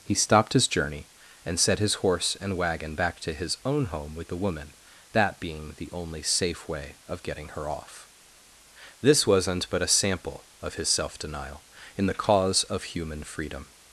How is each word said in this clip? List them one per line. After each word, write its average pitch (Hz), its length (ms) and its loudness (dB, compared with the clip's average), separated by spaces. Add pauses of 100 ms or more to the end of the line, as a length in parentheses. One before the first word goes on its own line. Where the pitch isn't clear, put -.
He - 100 -2
stopped - 400 6
his 131 140 6
journey, 76 420 -2 (360)
and 87 140 -2
set 92 200 4
his 104 160 2
horse 90 440 2
and 98 180 -2
wagon 78 380 -2
back 85 280 -2
to 82 120 -4
his 80 320 -4
own 139 220 0
home 78 280 -6
with 82 140 -10
the 90 80 -6
woman, 80 360 -4 (400)
that 101 260 2
being 78 380 -8
the 80 140 -10
only 82 320 -8
safe - 440 -2
way 73 300 -8 (100)
of 85 160 -8
getting 76 260 -8
her 76 200 -6
off. - 400 -10 (920)
This 143 260 6
wasn't 95 420 4
but 90 140 0
a 90 40 0
sample - 580 0 (160)
of 76 140 -6
his - 140 -2
self - 280 -2
denial, 71 460 -10 (320)
in 98 120 2
the 95 60 2
cause 95 520 4
of 95 180 -4
human 78 400 -6
freedom. 71 440 -10 (260)